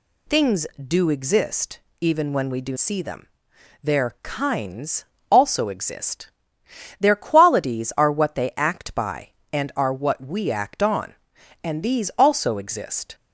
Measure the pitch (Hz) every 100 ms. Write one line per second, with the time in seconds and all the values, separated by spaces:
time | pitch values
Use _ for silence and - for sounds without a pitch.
0 | _ _ - 302 285 190 151 - 131 180
1 | 170 143 131 202 135 - - - _ _
2 | 165 156 147 143 135 127 131 127 - 202
3 | 135 71 - _ _ _ - _ 143 147
4 | 123 - - - 277 196 98 95 147 -
5 | - _ _ 233 277 - 107 95 - -
6 | - - - _ _ _ _ - - -
7 | 202 202 - 311 349 254 131 113 113 -
8 | 151 147 151 - 127 - 151 180 - -
9 | 104 69 - _ _ 147 139 - 135 131
10 | 143 - 131 196 180 104 101 - 208 180
11 | - _ _ _ - _ 170 156 202 262
12 | 180 - 277 - - 104 98 107 - -
13 | - - _